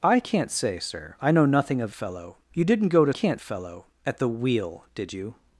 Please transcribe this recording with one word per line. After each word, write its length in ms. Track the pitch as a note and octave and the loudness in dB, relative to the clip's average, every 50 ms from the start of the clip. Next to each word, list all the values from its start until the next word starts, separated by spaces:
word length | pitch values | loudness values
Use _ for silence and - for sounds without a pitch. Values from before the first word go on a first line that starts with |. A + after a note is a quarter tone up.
| - | 4
"I 160 | F#3 A#3 B3+ | 4 2 2
can't 320 | - - - F#3+ C3 - | 2 0 -2 -2 -2 -2
say, 280 | - - - A2 F#2 E2+ | -4 -4 -4 -4 -4 -4
sir; 360 | - - - E2 D2+ D2+ - _ | -10 -10 -10 -12 -14 -16 -14 _
I 100 | C3 D3 | 2 4
know 140 | D#3+ E3 D3+ | 6 6 6
nothing 360 | C#3 C#3 C#3+ C#3 - C#3+ B2+ | 6 4 2 2 0 -2 -4
of 140 | A#2 G2+ | -4 -6
fellow." 460 | - - - F#2+ F2+ F2+ E2+ F2 - _ _ _ _ | -6 -8 -8 -8 -8 -10 -12 -14 -18 _ _ _ _
"You 100 | E3 E3+ | -2 2
didn't 240 | F3 A#3 G#3+ G#3+ | 2 2 2 2
go 180 | F3+ E3+ E3 D3+ | 4 6 6 6
to 80 | C#3 | 4
can't, 320 | C#3 - - F#3+ C3 - | 2 0 0 -2 -2 -4
fellow, 460 | - - A2 F#2 F2+ F2 E2+ F2+ - _ _ _ _ | -6 -8 -8 -8 -8 -12 -14 -16 -18 _ _ _ _
at 140 | C#3 C3+ - | -6 -2 0
the 100 | C3+ A#2+ | -2 -2
wheel, 560 | A2+ A2+ A#2+ C3 B2 A2 G2 E2+ E2+ - - _ _ | 0 0 0 0 2 0 0 -4 -10 -14 -20 _ _
did 180 | - G2+ - | -10 -8 -8
you?" 220 | G#2 F#2+ F#2+ A2 A2+ _ _ _ _ | -8 -10 -10 -10 -12 _ _ _ _